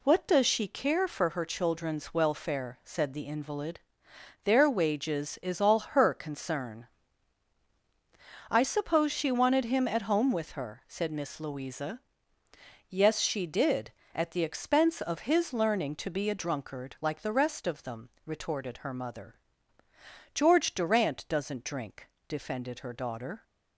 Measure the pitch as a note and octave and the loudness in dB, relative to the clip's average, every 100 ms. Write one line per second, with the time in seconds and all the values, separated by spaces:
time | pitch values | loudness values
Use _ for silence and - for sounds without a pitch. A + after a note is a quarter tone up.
0 | - D#4+ - F4 A#3+ - G3+ - C#4 E4 | 6 4 6 4 4 0 -4 -2 0 0
1 | F#4+ - E3+ F3 E3 - F3 E3 E3 D3+ | 0 0 0 0 -4 0 0 0 -2 -4
2 | - E3 D#3 D3 - C#3 B2+ B2 - - | -4 2 2 0 -4 -4 -4 -12 -10 -2
3 | C#3+ C#3 C#3+ D3+ D3 D3 D3+ E3+ _ _ | -2 -2 -6 -6 -6 -6 -6 -10 _ _
4 | _ - - - - A#3 D4 G#3+ D#3+ D3 | _ -20 -20 -6 4 6 6 4 0 0
5 | D#3+ C#3+ D3 - F3+ F3 G3+ A3 - C#4+ | -2 -2 -4 -6 -6 2 4 4 4 4
6 | G3+ C3+ D#3+ D3 - D3+ B2 A2 A#2+ _ | 4 2 -8 -8 -4 -4 -4 -10 -18 _
7 | _ _ _ _ _ _ _ _ _ _ | _ _ _ _ _ _ _ _ _ _
8 | _ _ - - - A3+ C4+ G#4 - D#4+ | _ _ -20 -20 0 2 4 0 2 2
9 | D4+ - C#4+ B3 B3+ C4 A#3 C4 B3+ A3 | 2 0 0 2 4 4 2 0 0 -2
10 | G3+ G#3 C4+ F#3 D3+ - A#2 A2 _ - | 2 2 4 0 -4 -8 -8 -10 _ -4
11 | E3 D3+ C#3+ - D#3 C#3+ C3+ B2+ C#3+ A#3+ | -2 -2 -6 -6 -6 -4 -8 -6 -8 -8
12 | _ _ _ _ _ - - - _ F#3 | _ _ _ _ _ -20 -20 -20 _ 4
13 | G3+ A3+ - G#3 E3+ F3+ D#4 C#3 - _ | 4 4 -2 -2 -2 2 2 2 -4 _
14 | _ - E3+ F3+ D#3+ - - D4 E4 - | _ -4 -2 0 -2 -4 0 4 4 2
15 | - E3 - E4 E4+ A#3 A3 G3+ C#3+ D3+ | -6 -6 2 2 2 0 0 0 -2 -4
16 | F#3+ F3 G#3 G3+ E3+ C#3+ - C3 B2+ - | -4 -2 -2 -2 -2 -2 -4 -10 -10 -4
17 | D#3 D#3 G#3+ A3+ D4+ - F3+ D3 - A2+ | -4 -2 -2 0 0 0 -6 -6 -8 -10
18 | A2 _ - D3+ - D3 B2+ A2+ C#3 B2+ | -12 _ -10 -8 -4 -4 -6 -8 -8 -6
19 | B2 A2+ E2+ _ _ _ _ _ _ _ | -6 -8 -14 _ _ _ _ _ _ _
20 | - - - - D4+ F4 - - E3+ A3+ | -20 -20 -12 2 6 6 4 -2 2 2
21 | F3+ C3 - D#3 C#3 C3 - C#3 G#2+ - | 2 -2 -2 -2 -2 -8 -6 -8 -8 -14
22 | - _ _ D3+ - B2+ B2 A#2+ B2+ A#2+ | -20 _ _ -8 -6 -6 -6 -8 -10 -6
23 | B2 A2+ B2+ G#3+ _ _ _ | -6 -4 -8 -10 _ _ _